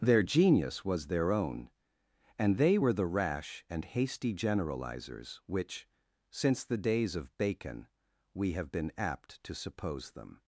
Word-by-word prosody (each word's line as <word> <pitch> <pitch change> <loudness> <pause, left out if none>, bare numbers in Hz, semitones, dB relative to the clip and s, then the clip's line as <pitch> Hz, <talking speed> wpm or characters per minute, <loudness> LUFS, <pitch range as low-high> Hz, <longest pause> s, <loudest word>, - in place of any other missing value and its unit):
Their 115 -2 +7
genius 160 - +5
was 90 -6 -2
their 85 +3 +2
own; 80 - -2 0.7
and 100 -2 +4
they 175 +8 +6
were 130 - +5
the 100 -4 0
rash 85 -5 -2
and 80 -2 -5
hasty 125 -2 -2
generalizers 70 - -3
which, 90 0 -5 0.4
since 135 -3 +1
the 120 - -1
days 110 -3 +1
of 70 -7 -8
Bacon, 100 -12 -3 0.5
we 95 -1 -1
have 80 -4 -6
been 80 -2 -3
apt - - -5
to - - -9
suppose - - -7
them. - - -17
95 Hz, 145 wpm, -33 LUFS, 80-115 Hz, 0.7 s, Their